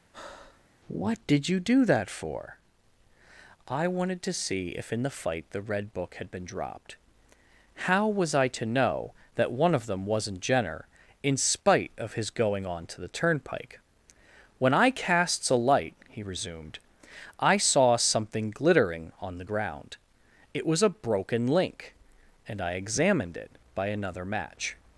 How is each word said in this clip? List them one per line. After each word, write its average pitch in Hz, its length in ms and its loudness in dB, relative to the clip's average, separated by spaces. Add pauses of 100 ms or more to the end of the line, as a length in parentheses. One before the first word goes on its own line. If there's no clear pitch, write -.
(880)
"What - 400 -4
did 143 200 2
you 185 140 0
do 247 240 4
that 131 240 2
for?" 64 480 -10 (1120)
"I 147 180 0
wanted 180 360 -2
to 185 100 -4
see 95 420 -4
if - 160 -8
in 117 120 -2
the 139 60 0
fight 82 420 -6
the 101 100 -6
red 104 320 -4
book 90 220 -8
had - 140 -12
been 92 140 -10
dropped. 85 540 -10 (800)
How 196 320 2
was 190 280 0
I 131 140 4
to - 160 -6
know 110 480 0 (220)
that - 180 2
one 160 200 4
of 117 120 0
them 95 200 -4
wasn't 104 360 -2
Jenner 107 480 -2 (340)
in 139 140 2
spite - 600 2
of - 180 -8
his 110 160 -4
going 101 340 0
on 87 220 -6
to - 140 -14
the 87 60 -10
Turnpike! - 720 -4 (800)
When 131 160 4
I 220 180 6
casts - 580 0
a 135 60 6
light," 120 400 2 (140)
he - 120 -12
resumed. 85 600 -10 (600)
"I 180 200 4
saw 127 360 6
something 110 540 0
glittering 101 680 4
on 92 180 -8
the 90 80 -10
ground. 98 540 -6 (560)
It - 120 -4
was 160 160 2
a 214 80 6
broken 117 580 0
link, 156 460 0 (540)
and 107 140 -8
I 87 140 -2
examined 107 600 0
it 50 240 -14 (160)
by 98 120 -2
another 98 360 -4
match. 95 540 -6 (220)